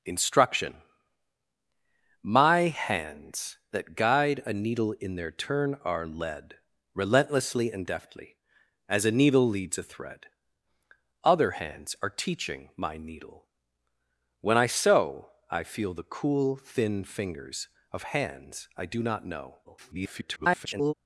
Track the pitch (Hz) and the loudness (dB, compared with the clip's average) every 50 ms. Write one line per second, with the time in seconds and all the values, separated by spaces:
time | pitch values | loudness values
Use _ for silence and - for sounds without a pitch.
0 | _ 87 90 87 - - - 143 127 - - - - 69 - - - _ _ _ | _ -6 -2 -2 -2 4 6 6 6 6 4 -4 -4 -4 -8 -14 -20 _ _ _
1 | _ _ _ _ _ _ _ _ _ _ _ _ _ _ _ _ _ _ _ _ | _ _ _ _ _ _ _ _ _ _ _ _ _ _ _ _ _ _ _ _
2 | _ _ _ _ - 98 110 131 143 156 170 175 175 170 143 - - - 107 87 | _ _ _ _ -6 4 6 6 8 8 6 6 4 2 0 -4 -2 -2 -2 -2
3 | 78 78 73 73 73 73 - - - - - _ _ _ - 98 - - 80 - | -2 -6 -12 -16 -18 -12 -10 -10 -10 -10 -14 _ _ _ -6 -6 -6 -6 -4 0
4 | 110 113 127 143 147 147 143 - - - 104 101 104 113 120 113 110 107 107 - | 2 4 4 4 4 2 0 -2 -4 -4 -4 -2 -2 -2 0 0 0 0 -2 -4
5 | 101 95 92 87 85 82 - - - - 139 143 143 143 139 - - 87 87 82 | -6 -6 -6 -6 -6 -8 -8 -10 -6 -4 -2 0 0 -2 -4 -4 -4 -4 -4 -2
6 | 82 80 78 80 82 80 76 71 - - - _ _ _ _ _ _ _ _ 92 | -4 -6 -6 -6 -6 -6 -6 -8 -14 -18 -20 _ _ _ _ _ _ _ _ -4
7 | 98 98 120 135 147 - 143 131 - - - 123 117 117 104 98 90 85 87 85 | 0 4 4 4 4 4 0 -2 -2 0 -2 -2 -2 -2 -2 -6 -6 -4 -6 -6
8 | - _ - - - - _ _ _ _ _ _ _ _ _ _ _ - 98 104 | -8 _ -18 -18 -18 -18 _ _ _ _ _ _ _ _ _ _ _ 0 0 2
9 | 101 110 107 127 143 147 131 131 127 117 101 98 92 90 - - 87 - - - | 2 4 4 6 6 8 8 6 6 4 2 -2 -4 -4 -6 -8 -8 -10 -14 -14
10 | 67 67 - - - - _ _ _ _ _ _ _ _ _ _ _ _ - _ | -14 -14 -14 -16 -20 -20 _ _ _ _ _ _ _ _ _ _ _ _ -20 _
11 | _ _ _ _ - - 180 160 135 95 - - 87 76 73 71 76 - - _ | _ _ _ _ 4 4 6 6 4 0 0 -4 -8 -8 -10 -12 -10 -12 -6 _
12 | - 101 _ - - 196 170 - - - 71 67 69 67 _ - 92 80 78 80 | -4 -4 _ -4 -4 -4 -4 -4 -6 -8 -8 -10 -12 -18 _ -6 -6 -4 -4 -8
13 | 80 80 80 76 - - - - _ _ _ _ _ _ _ _ _ _ _ _ | -12 -12 -14 -14 -16 -18 -20 -20 _ _ _ _ _ _ _ _ _ _ _ _
14 | _ _ _ _ _ _ _ _ - 98 113 117 123 123 - - - 202 208 143 | _ _ _ _ _ _ _ _ 2 4 4 6 4 4 0 2 4 6 6 6
15 | 90 73 69 69 - - _ _ _ _ 87 85 82 - - - 107 95 90 85 | 4 2 -4 -12 -14 -20 _ _ _ _ -6 -6 -6 -6 -6 -4 -4 -4 -4 -6
16 | 82 _ - - - 147 143 139 139 135 135 135 _ - - 131 113 107 104 98 | -10 _ -8 -2 0 0 2 2 2 0 -2 -4 _ -6 -2 0 0 0 0 -4
17 | 92 - - - 101 92 82 71 67 67 - - - _ _ _ _ _ - 98 | -6 -6 -6 -6 -6 -6 -6 -10 -12 -12 -12 -12 -12 _ _ _ _ _ -12 -10
18 | - - - 143 131 82 69 65 67 71 - - - _ _ - 92 90 - 117 | -10 -4 -4 -4 -4 -4 -8 -12 -16 -16 -16 -16 -16 _ _ -10 -8 -6 -4 -2
19 | 113 117 113 - - 92 85 76 67 67 71 _ _ - - - - - 80 87 | -2 -2 -2 -4 -6 -8 -10 -10 -10 -14 -18 _ _ -20 -20 -20 -20 -12 -8 -8
20 | 95 - - - - - - - 78 170 175 - - - - - 143 147 151 _ | -8 -8 -8 -14 -10 -10 -10 -2 0 0 0 0 -4 -10 -4 -2 -2 -2 -2 _
21 | _ | _